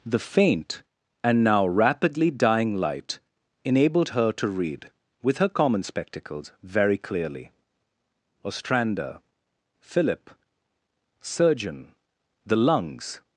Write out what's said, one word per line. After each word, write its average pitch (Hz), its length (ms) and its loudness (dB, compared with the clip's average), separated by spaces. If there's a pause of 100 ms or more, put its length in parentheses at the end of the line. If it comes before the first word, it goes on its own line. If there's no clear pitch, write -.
The 113 140 0
faint - 640 0 (420)
and 117 200 4
now 104 240 4
rapidly 143 640 2
dying 113 440 2
light 76 440 -6 (440)
enabled 156 460 2
her 113 240 0
to - 160 -4
read, 90 420 -4 (320)
with 135 160 0
her 196 100 2
common 123 340 0
spectacles, - 720 -10 (100)
very 101 340 2
clearly," 76 560 -6 (920)
Ostrander, 101 760 -4 (600)
Philip, - 500 -2 (880)
surgeon: 107 760 -2 (500)
the 107 100 2
lungs." 110 640 0 (160)